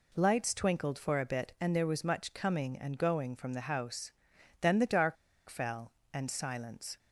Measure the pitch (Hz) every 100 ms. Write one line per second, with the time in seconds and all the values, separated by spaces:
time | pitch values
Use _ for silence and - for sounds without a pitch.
0 | _ - 190 233 - - 196 175 147 135
1 | - 143 110 131 - _ 175 170 165 156
2 | 165 160 - - 196 170 131 127 139 139
3 | 170 165 127 123 131 127 123 143 120 -
4 | - _ _ _ - _ 170 202 240 190
5 | 160 - _ _ - - 120 117 117 _
6 | _ 139 135 - 135 123 117 107 - -
7 | _